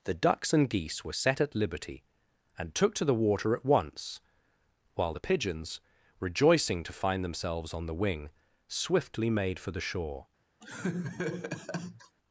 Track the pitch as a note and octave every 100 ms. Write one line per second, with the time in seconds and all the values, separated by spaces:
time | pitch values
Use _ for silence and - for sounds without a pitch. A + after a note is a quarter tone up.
0 | - E2+ E3 F#3 - D#3 C3+ G2+ E2 -
1 | D#2+ - C3+ C3+ C#3+ A2 G2+ E2 - C2+
2 | _ _ _ _ _ - E2+ - G#3 -
3 | D#3 A#2 G#2+ G2+ A2 A#2 C3 C#3 D#2 -
4 | - - _ _ _ _ _ _ _ -
5 | F2 D2+ - F#3 G#2 D#2+ E2 - _ _
6 | _ _ F#2 E2 D3 E3 - F2+ E2 -
7 | G2 F#2+ F2+ E2+ F2 E2 D#2+ E2 E2 D#2+
8 | G#2 D#2+ D2 _ _ _ _ - - F3
9 | - - A2+ G#2+ F#2+ F2+ - F2 - F#2+
10 | D#2 C#2 - _ _ _ - - F#3 F3
11 | D#3+ - E3 - - - - E3+ - -
12 | - _ _